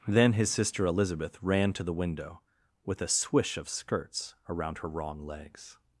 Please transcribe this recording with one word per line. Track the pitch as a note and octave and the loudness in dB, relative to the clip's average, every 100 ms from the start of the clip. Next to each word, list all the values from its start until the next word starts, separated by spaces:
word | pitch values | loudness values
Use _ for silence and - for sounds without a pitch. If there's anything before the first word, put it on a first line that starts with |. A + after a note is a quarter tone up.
| - | 4
Then | G#2 A#2+ | 6 6
his | A2 G#2 | 6 2
sister | - G#2 - | 2 0 2
Elizabeth | F#2 F2 G2 D#2+ D2+ - | 2 4 2 0 -6 -4
ran | F#2 G2 G2+ | 2 2 2
to | F#2+ | 0
the | F2 | -4
window | E2+ F2 D2+ D2 E2+ _ _ _ _ | -2 -2 -4 -8 -14 _ _ _ _
with | - F#2+ | -8 -6
a | F2 | 0
swish | - - C#3+ - - | -2 4 2 2 -6
of | - | -8
skirts | - - G2 - - - - - | -10 -4 -4 -2 -10 -10 -16 -8
around | E2+ D#2+ D2+ | -4 -4 -6
her | E2 | -6
wrong | D#2 D2+ D2+ | -6 -6 -8
legs. | D2 D2 D2 - - - _ _ | -10 -12 -14 -18 -20 -20 _ _